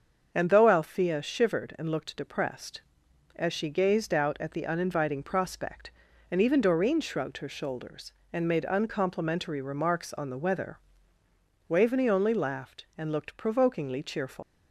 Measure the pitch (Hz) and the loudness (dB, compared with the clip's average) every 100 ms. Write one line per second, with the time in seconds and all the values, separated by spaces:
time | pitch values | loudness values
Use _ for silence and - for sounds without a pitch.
0 | _ _ _ 170 175 202 226 175 156 - | _ _ _ -2 6 8 8 6 2 -2
1 | 180 151 - - 226 147 - - 160 156 | 0 0 -6 0 0 0 -6 -8 -4 -4
2 | - - 139 - 165 - - - _ _ | -6 -12 -8 -4 -4 -6 -16 -18 _ _
3 | _ _ _ - 170 - 160 151 196 214 | _ _ _ -4 -4 -2 -4 2 2 2
4 | 208 160 147 - 156 170 - 165 180 170 | 2 0 0 -2 -6 -6 -4 -2 0 0
5 | 151 139 - 185 185 - - - - _ | -2 -4 -2 -2 -2 -6 -10 -10 -20 _
6 | _ _ _ 180 233 285 196 165 208 320 | _ _ _ 2 4 4 4 4 2 0
7 | - 156 139 - 143 - 147 127 - - | -2 -6 -6 -8 -12 -8 -6 -6 -10 -16
8 | - _ _ 170 170 165 - 190 220 - | -20 _ _ -4 0 0 2 0 0 0
9 | 185 185 160 170 - 143 135 143 160 170 | -2 0 -2 -2 -4 -6 -4 -2 0 0
10 | - - 143 127 175 190 - - _ _ | -4 -8 -8 -4 -2 -2 -4 -10 _ _
11 | _ _ _ _ _ _ _ 165 233 262 | _ _ _ _ _ _ _ 4 4 4
12 | 254 190 208 226 135 135 131 - - - | 4 4 4 2 0 -4 -10 -20 -20 -8
13 | 156 151 - - 226 220 254 247 139 127 | -2 -2 -4 -6 -2 4 2 2 -4 -4
14 | - 165 131 - - _ _ | -4 -6 -6 -8 -16 _ _